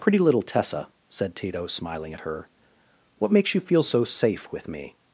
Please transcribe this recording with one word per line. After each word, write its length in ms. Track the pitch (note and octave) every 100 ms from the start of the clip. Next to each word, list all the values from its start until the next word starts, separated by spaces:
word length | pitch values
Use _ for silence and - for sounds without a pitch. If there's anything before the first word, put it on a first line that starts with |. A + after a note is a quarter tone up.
"Pretty 160 | - G3
little 240 | E3+ B2
Tessa!" 480 | - A#2+ - D2 - _ _
said 260 | - G2
Tito, 320 | - G2 F2 F2
smiling 460 | - E2+ D#2+ D#2
at 80 | D#2+
her. 280 | D#2+ D#2 - _ _ _ _ _ _ _
"What 120 | G#3
makes 240 | G#3 G3
you 60 | F#3+
feel 220 | - E3+
so 220 | C#3+ B2
safe 460 | A#2+ - A#2 F2 -
with 160 | D2 -
me?" 300 | D2+ C#2 _ _